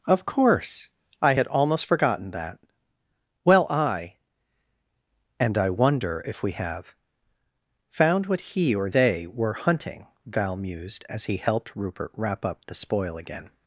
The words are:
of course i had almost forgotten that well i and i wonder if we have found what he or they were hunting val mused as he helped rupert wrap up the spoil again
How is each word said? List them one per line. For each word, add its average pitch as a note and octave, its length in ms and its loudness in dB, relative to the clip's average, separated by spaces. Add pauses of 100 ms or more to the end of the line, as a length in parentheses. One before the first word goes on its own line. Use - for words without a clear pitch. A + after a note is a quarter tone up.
of C#4 180 4
course - 640 2 (320)
i C#3 140 4
had C3 140 2
almost D3 380 2
forgotten A2+ 460 0
that E2 280 -8 (840)
well F#3 260 6
i A2 460 -2 (1200)
and A2 200 2
i F#2+ 120 2
wonder G2+ 560 0
if - 160 -8
we G2 100 -2
have E2+ 420 -8 (960)
found F#3 380 2
what - 280 -4
he E3 180 2
or G2 160 -2
they F#2+ 380 2
were A2 280 -4
hunting - 520 -2 (180)
val G2+ 320 -2
mused F#2 540 -8
as G#2+ 140 -6
he G2 140 -2
helped - 380 -2
rupert F#2+ 380 -6
wrap G#2+ 320 -4
up F2 200 -6
the - 100 -10
spoil F2+ 420 -2
again E2 320 -14 (160)